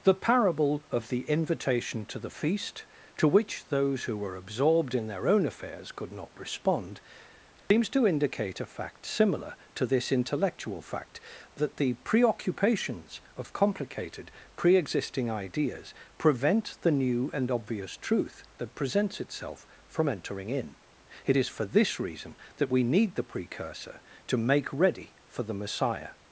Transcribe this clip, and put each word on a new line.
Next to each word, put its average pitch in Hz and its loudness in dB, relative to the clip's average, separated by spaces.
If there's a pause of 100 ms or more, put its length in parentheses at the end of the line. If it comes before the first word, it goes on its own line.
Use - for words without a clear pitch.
The 190 6
parable 160 2
of 117 -2
the 123 -2
invitation 135 0
to - -10
the 107 -6
feast, - -4 (320)
to 156 4
which 202 4
those 139 0
who 110 -2
were 95 -4
absorbed 131 0
in 110 0
their 104 -4
own 190 4
affairs - -8
could 95 -10
not 95 -10
respond, 107 -2 (560)
seems 220 2
to 262 2
indicate 139 0
a 117 -4
fact - -12
similar - 0 (180)
to 131 0
this 120 0
intellectual 123 -2
fact, - -10 (360)
that 147 -2
the 131 0
"preoccupations" - 0 (160)
of - -10
complicated 127 -2 (240)
pre 180 6
existing 135 0
ideas 107 -4 (240)
prevent 151 2
the 165 4
new 127 2
and 127 0
obvious 107 -4
truth - -2 (140)
that 117 -8
presents 196 0
itself, - -10 (180)
from 160 0
entering 98 -4
in. 135 -6 (500)
It 139 4
is 135 4
for - -6
this 151 2
reason 85 -6 (200)
that 143 0
we 127 4
need 175 2
the - -4
Precursor - -10 (240)
to 131 0
make 135 2
ready 139 0 (140)
for - -6
the 101 -4
Messiah. 104 -4 (180)